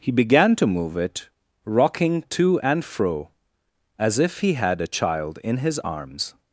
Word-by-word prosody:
He - - -2
began 140 - +6
to - - +2
move 85 -2 -2
it, 90 +1 -5 0.3
rocking 160 - +2
to 180 +1 +2
and 145 +5 +1
fro 85 - -4 0.7
as 110 +1 +1
if 170 +5 +1
he 200 -2 +2
had 90 - -1
a 85 - -3
child 80 -1 -3
in 115 +2 -2
his 155 +3 -2
arms. 70 -3 -6
120 Hz, 165 wpm, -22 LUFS, -, 0.7 s, began